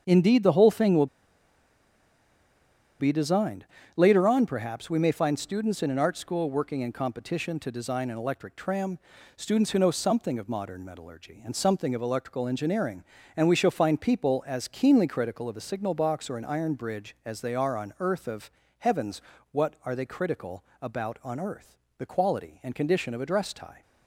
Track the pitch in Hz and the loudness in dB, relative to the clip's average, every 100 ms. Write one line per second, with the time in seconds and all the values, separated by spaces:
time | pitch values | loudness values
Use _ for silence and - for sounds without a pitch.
0 | - 180 180 247 190 156 220 - 214 170 | 6 6 8 6 6 8 6 6 4 4
1 | 143 _ _ _ _ _ _ _ _ _ | 2 _ _ _ _ _ _ _ _ _
2 | _ _ _ _ _ _ _ _ _ _ | _ _ _ _ _ _ _ _ _ _
3 | 135 151 151 190 196 95 - - - - | 0 0 2 0 0 -6 -18 -20 -10 4
4 | 180 196 196 262 233 123 117 113 - 160 | 6 8 6 4 2 -2 -6 -10 -4 0
5 | 165 - 151 147 - 202 220 196 151 135 | 0 2 0 -2 -4 -4 -2 -2 -2 0
6 | 160 - - 175 160 135 147 143 120 - | 0 -2 -6 -4 -2 -2 -4 -4 -6 -4
7 | 127 120 - 165 - 160 139 120 120 127 | -6 -6 -8 -6 -4 -6 -6 -8 -6 -4
8 | 127 113 123 135 131 - - 196 190 180 | -4 -6 -6 -8 -12 -10 -6 -4 -4 -8
9 | _ - - - - 214 214 196 185 - | _ -20 -20 -16 -2 2 2 4 4 2
10 | 196 226 - 120 101 107 98 92 92 90 | 0 0 0 -6 -4 -6 -6 -10 -14 -16
11 | 82 82 - 85 117 120 190 190 147 123 | -18 -20 -20 -16 -12 -2 0 0 -2 -4
12 | 120 131 - 131 123 127 151 214 147 95 | -2 -4 -4 -6 -4 -2 -2 -2 -4 -6
13 | - - - - 160 175 185 - 160 151 | -18 -20 -12 0 4 4 2 4 2 2
14 | - 247 139 131 - 127 - - 269 262 | 0 0 2 0 -4 -8 -8 2 6 6
15 | 165 - 117 - 120 110 - 196 196 160 | 4 0 -4 -4 -10 -8 -8 -6 -4 0
16 | 156 151 - 120 113 151 160 131 113 107 | 0 -2 -6 -8 -4 -4 -2 -4 -6 -8
17 | 101 - 117 110 120 123 135 117 104 - | -12 -14 -12 -8 -4 -2 -2 -4 -8 -6
18 | 180 185 - 107 - _ _ _ 233 185 | -4 -2 -6 -10 -12 _ _ _ 0 0
19 | 107 - - - _ 139 151 _ 131 123 | -4 -10 -18 -20 _ -2 -2 _ -6 -6
20 | 131 - 180 147 95 92 _ _ 127 113 | -6 -6 -4 -4 -8 -14 _ _ -8 -6
21 | 110 117 127 127 196 - - _ _ _ | -6 -8 -8 -6 -8 -10 -16 _ _ _
22 | 127 - 190 123 85 78 127 123 151 180 | -4 0 0 -2 -8 -12 -12 -4 0 0
23 | - 117 139 196 185 - 85 - _ _ | -2 -8 -2 -2 -4 -12 -16 -18 _ _